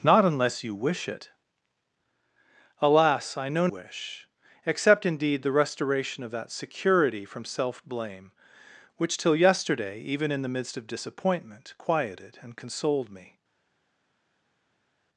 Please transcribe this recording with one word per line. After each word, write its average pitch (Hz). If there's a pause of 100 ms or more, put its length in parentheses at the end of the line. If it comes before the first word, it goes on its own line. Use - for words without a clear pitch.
"Not 196
unless 131
you 113
wish 131
it." - (1500)
"Alas, 147
I 135
know 165
wish! - (360)
except, 202
indeed, 147
the 139
restoration 139
of 117
that 113
security 139
from 117
self 127
blame, 101 (680)
which 170
till 165
yesterday, 147
even 143
in 139
the 131
midst 127
of 113
disappointment, 117
quieted 107
and 120
consoled 131
me." 92 (1800)